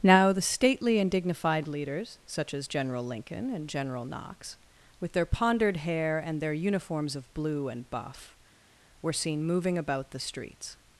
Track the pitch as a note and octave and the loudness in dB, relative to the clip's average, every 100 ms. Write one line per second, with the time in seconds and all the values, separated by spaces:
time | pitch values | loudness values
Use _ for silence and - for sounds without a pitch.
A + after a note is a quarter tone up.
0 | G3 F#3+ F#3+ F#3+ - - C4 C4+ A#3+ A3 | 10 10 8 4 0 4 4 4 2 4
1 | F#3+ F#3 F3+ E3+ E3 D#3 D3+ D3 C#3+ D3 | 4 2 0 0 0 0 -2 -6 -4 -6
2 | A3 - - - D3 C#3 C#3 D3+ C3 B2 | -6 -14 -8 -6 -4 -6 -4 -2 -2 -4
3 | B2 A#2 - E3+ B3 G#3 D3+ C#3+ C#3 B2+ | -6 -8 -8 -8 -6 -6 -4 -4 -4 -6
4 | B2 B2 - - - - - - - - | -6 -10 -12 -14 -16 -16 -20 -20 -20 -8
5 | F3 F#3 E3+ - A#3 A#3 G#3+ F3 D#3+ D#3+ | -2 0 0 2 2 4 2 2 -2 0
6 | D#3+ D#3 D#3+ D#3 D#3 D3+ F#3+ G3 - D#3 | 2 0 -2 -4 -2 0 0 0 -2 -4
7 | D3+ C#3 B2+ - D#3 D3 C3+ A#2 B2 A#2+ | -2 -6 -8 -4 -2 -2 -2 -6 -6 -8
8 | A#2 - - - - - - - - - | -8 -14 -20 -20 -20 -20 -20 -20 -20 -6
9 | D#3+ D3+ E3 D3+ D#3+ F3 F3+ F3 D3+ C#3 | -4 -2 -2 0 0 2 2 0 0 -4
10 | C3+ C3 - - - - - - - | -4 -10 -10 -10 -12 -14 -16 -16 -20